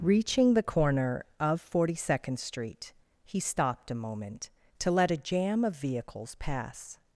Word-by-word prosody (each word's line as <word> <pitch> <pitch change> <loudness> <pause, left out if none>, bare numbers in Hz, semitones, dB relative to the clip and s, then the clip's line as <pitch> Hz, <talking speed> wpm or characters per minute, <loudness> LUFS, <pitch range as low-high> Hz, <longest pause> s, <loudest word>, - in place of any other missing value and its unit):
Reaching 225 +7 +5
the 225 - +5
corner 135 -8 +1
of 155 +2 +1
Forty 170 -1 +1
second 130 -5 -1
Street, 115 -3 -8 0.3
he 195 - -4
stopped 125 -8 -1
a - - -4
moment 110 -1 -8 0.3
to 180 - +1
let 180 0 +4
a 170 - +2
jam 185 - 0
of 220 -6 0
vehicles 125 -6 -6
pass. 130 -6 -8
150 Hz, 150 wpm, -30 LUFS, 125-180 Hz, 0.3 s, Reaching